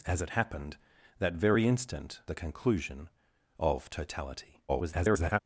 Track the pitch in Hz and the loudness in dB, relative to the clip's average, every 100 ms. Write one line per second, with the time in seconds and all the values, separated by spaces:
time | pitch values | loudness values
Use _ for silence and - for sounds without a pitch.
0 | - 85 85 - 110 76 73 - _ _ | 0 -2 0 0 -2 -4 -8 -12 _ _
1 | - _ 90 85 104 110 113 123 - 76 | -20 _ -2 2 6 6 6 2 0 -10
2 | - - - 82 80 - 127 95 - 69 | -10 -14 -10 -6 -6 -2 2 2 -2 -12
3 | 80 _ _ _ _ - 80 67 - - | -14 _ _ _ _ -2 0 0 -4 -10
4 | 78 - 69 65 - - - 65 82 85 | -8 -8 -8 -12 -18 -20 -4 -2 -2 0
5 | 90 98 85 104 | 2 4 2 0